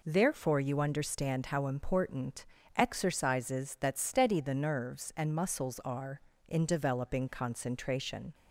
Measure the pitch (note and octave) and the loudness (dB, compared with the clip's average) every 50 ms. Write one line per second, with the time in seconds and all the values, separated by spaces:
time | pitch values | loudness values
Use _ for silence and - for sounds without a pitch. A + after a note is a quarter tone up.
0 | _ D#3+ D3+ F#3+ A3+ C#4+ D#4 - - E3 D3+ C#3 C#3 C#3 C#3+ C#3+ D3 D3 C#3+ D3+ | _ 2 4 6 6 4 4 2 2 2 2 4 2 2 0 2 2 2 0 0
1 | D3 - - - C#3+ C3+ C3 B2+ B2+ - D3 C#3+ C#3 C3+ C3+ C#3+ - - F#3 F#3 | -2 -2 -2 -2 -2 0 0 -2 -2 -2 -2 0 0 0 -2 -2 0 2 2 2
2 | F#3 - - C3+ B2+ C#3 - - - - - - - - - - A#3+ - - - | 2 0 -2 -6 -6 -6 -8 -10 -18 -18 -20 -20 -20 -4 2 2 2 2 2 -2
3 | - F#3 - - - C3+ C3 C3 A#2+ - C3 C3 C3+ C#3 - _ - C3+ - - | 0 0 0 2 2 2 2 2 0 -2 -4 -4 -4 -6 -6 _ -2 -2 0 -2
4 | - - - C4 C4 A#3 G#3+ D#3+ C3 C#3 C3 C3+ D3 D#3 D3+ B2+ A#2+ B2+ C#3 C#3 | -4 0 4 4 4 4 4 2 2 0 0 0 2 0 0 0 -2 -4 -8 -10
5 | - - - - D#3 D#3 D3+ D#3+ F3+ F#3 - - C3+ C3 B2 - - C3 B2 B2+ | -12 -10 -6 -2 -2 0 0 0 -2 -2 -2 -2 -4 -4 -4 -6 -6 -6 -6 -4
6 | C3+ C3+ C#3 - - - _ _ _ - - D#3+ E3 D#3 F3 D#3 C#3 C#3 B2+ B2 | -6 -8 -10 -12 -14 -20 _ _ _ -2 2 2 4 4 2 2 4 2 2 2
7 | B2+ - - C3 C3 C3 - - B2+ A#2+ A#2 - - A#2+ B2+ - - - C3 C3+ | 0 0 0 -2 -2 -2 -2 -4 -4 -4 -4 -4 -4 -4 -4 -2 -2 -2 -2 -2
8 | - - - G#2 F#3+ F#3+ - _ _ _ | -2 -6 -8 -8 -10 -12 -14 _ _ _